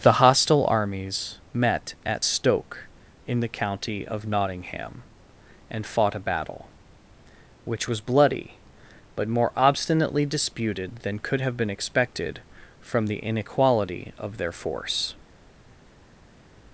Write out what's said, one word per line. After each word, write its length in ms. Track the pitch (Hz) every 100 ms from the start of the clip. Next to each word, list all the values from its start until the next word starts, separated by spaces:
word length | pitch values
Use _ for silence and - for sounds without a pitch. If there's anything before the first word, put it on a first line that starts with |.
The 100 | 123
hostile 520 | 110 127 139 - 147 -
armies 680 | 110 104 95 95 - - - -
met 400 | 120 123 85 - - -
at 180 | 110
Stoke, 540 | - - 135 104 - - - - - - -
in 140 | 120
the 80 | 117
county 580 | - 104 98 - 104 -
of 180 | 107
Nottingham, 760 | 110 104 98 90 85 - 55 - - - - - - - -
and 160 | 113
fought 300 | 107 - 104
a 60 | 101
battle, 480 | 98 85 76 - - - - - - - - - - -
which 240 | - 117 -
was 100 | 110
bloody, 560 | - 131 143 - 50 - - - - - - -
but 100 | 104
more 240 | 117 117 -
obstinately 680 | 131 139 - 160 156 147
disputed 760 | 147 151 - - 113 95 92 117
than 160 | 101 101
could 220 | - 135
have 160 | 131 123
been 120 | 107
expected 680 | 98 - 127 123 - - - - - - -
from 240 | - 120 104
the 80 | 104
inequality 960 | 113 110 - - 135 117 92 101 - -
of 200 | 107 110
their 160 | 85
force. 640 | - - 60 - - - - - - - - - - - - - - - - - - -